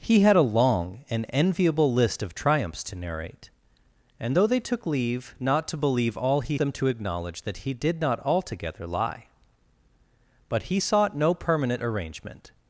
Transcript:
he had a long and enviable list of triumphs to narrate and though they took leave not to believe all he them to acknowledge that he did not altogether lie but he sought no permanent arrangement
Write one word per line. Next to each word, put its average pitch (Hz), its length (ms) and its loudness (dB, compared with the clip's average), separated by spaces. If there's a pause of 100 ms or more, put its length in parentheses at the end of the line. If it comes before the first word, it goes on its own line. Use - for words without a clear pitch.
he 226 180 6
had 208 140 8
a 180 60 8
long 110 720 2
and 113 180 -2
enviable 160 640 2
list 120 300 2
of 90 100 -6
triumphs 135 520 -2
to - 100 -10
narrate 82 560 -8 (680)
and 123 160 -2
though 196 120 4
they 247 120 2
took 240 280 -4
leave 123 520 -2
not 135 300 0
to 165 80 -6
believe 123 400 0
all 135 240 0
he 143 180 -4
them 139 140 0
to 135 160 0
acknowledge 87 540 -4
that - 160 -6
he 135 140 -6
did 160 280 -2
not 135 240 0
altogether 104 600 -4
lie 87 420 -4 (1200)
but 113 140 -2
he 190 180 0
sought 208 360 2
no 151 200 2
permanent 131 480 -2
arrangement - 680 -6 (180)